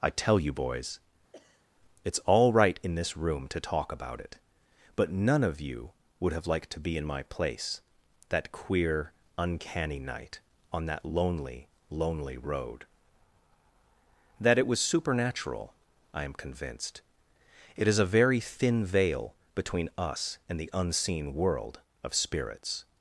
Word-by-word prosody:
"I - - +5
tell 105 -2 +4
you, 75 -4 -1
boys, 65 -1 -4 1.0
it's - - 0
all 115 +6 +8
right 105 -5 +7
in 90 -3 -3
this 85 0 -2
room 75 -4 -2
to - - -5
talk - - -2
about 60 -2 -8
it, - - -14 0.6
but - - +3
none 125 - +4
of 80 -9 -1
you 65 -5 -9 0.3
would 90 -2 +1
have 85 0 -6
liked 80 -1 -1
to 80 - -7
be 80 +1 -3
in 75 -1 -3
my 70 -2 -4
place - - -3 0.5
that - - -1
queer, 80 -5 0 0.2
uncanny 85 -3 -3
night 65 - -9 0.3
on 80 - -3
that 75 0 -5
lonely 80 -7 -2 0.2
lonely 75 -4 -3
road. - - -6 1.5
That 120 +1 +7
it 130 - +5
was 120 -2 +2
supernatural, 130 -8 +1 0.4
I 75 - -3
am 70 - -8
convinced; 65 -3 -8 0.7
it 110 - +2
is 110 0 +6
a 105 - +6
very 120 +6 +6
thin 115 0 +1
veil 95 0 +2 0.2
between 85 -2 -2
us - - -3
and 85 -2 -4
the 80 - -7
unseen 85 -4 0
world 85 +7 -1 0.2
of - - -7
spirits. - - -1
85 Hz, 145 wpm, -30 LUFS, 75-105 Hz, 1.5 s, all